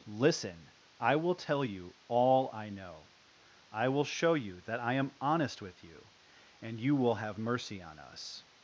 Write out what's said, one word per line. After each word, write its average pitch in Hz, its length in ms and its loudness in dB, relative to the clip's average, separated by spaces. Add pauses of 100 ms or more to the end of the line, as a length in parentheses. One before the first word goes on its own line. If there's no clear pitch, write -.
"Listen! 104 640 0 (280)
I 120 160 4
will 170 200 2
tell 143 280 -2
you 95 320 -6 (140)
all 131 460 4
I 107 160 -8
know. 90 380 -12 (640)
I 117 200 2
will 143 160 2
show 165 280 2
you 98 300 -4
that 117 160 -4
I 120 140 0
am 139 260 2
honest 147 420 0
with 92 220 -14
you, 80 280 -20 (500)
and 113 180 -10
you 139 160 4
will 120 200 4
have 107 220 -6
mercy 113 440 -4
on 78 180 -16
us. - 460 -16 (180)